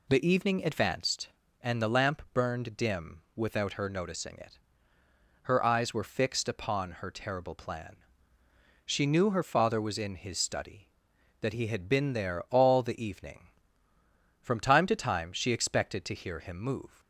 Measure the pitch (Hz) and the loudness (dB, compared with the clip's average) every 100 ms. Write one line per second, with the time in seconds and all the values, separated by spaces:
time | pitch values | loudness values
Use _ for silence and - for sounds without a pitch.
0 | - 135 170 185 196 190 - - 104 87 | 4 4 4 2 2 0 -2 0 0 0
1 | - - - _ _ _ 123 120 110 123 | -4 -6 -10 _ _ _ -4 0 2 4
2 | 135 151 - 127 123 123 117 107 113 92 | 2 0 -2 0 0 -2 -6 -2 -2 -2
3 | 80 82 _ - 110 110 101 - 101 98 | -6 -18 _ -4 -2 0 -2 -2 -4 -4
4 | 85 82 - - - - _ _ _ _ | -6 -8 -10 -12 -18 -20 _ _ _ _
5 | _ _ _ _ - 127 120 117 120 117 | _ _ _ _ 0 2 4 2 0 -2
6 | - - 131 - - - - 104 90 87 | -4 0 0 0 -4 -4 -4 -2 -4 -8
7 | 95 - - 92 87 80 - 85 80 - | -12 -10 -6 -6 -8 -12 -10 -10 -12 -20
8 | _ _ _ _ _ _ _ _ - - | _ _ _ _ _ _ _ _ -6 0
9 | 143 156 208 190 - - 113 113 107 101 | 4 4 4 2 0 2 4 2 -2 -4
10 | 101 90 98 82 - 80 - 101 _ _ | -6 -6 -8 -4 -4 -4 -8 -16 _ _
11 | _ _ _ _ 113 107 110 110 90 135 | _ _ _ _ -4 -2 -2 -4 2 2
12 | 143 117 92 87 - 127 131 131 123 113 | 2 -2 -2 -4 2 6 8 6 2 -4
13 | 110 92 73 - - _ _ _ _ _ | -6 -8 -14 -16 -20 _ _ _ _ _
14 | _ _ _ _ - 117 131 143 185 220 | _ _ _ _ -4 -2 6 6 6 0
15 | 127 90 85 - 127 113 - 120 - 101 | 0 -2 -4 -4 0 0 0 0 -2 -6
16 | - 104 92 82 - 87 117 117 - _ | -8 -8 -8 -10 -10 -8 -6 -6 -10 _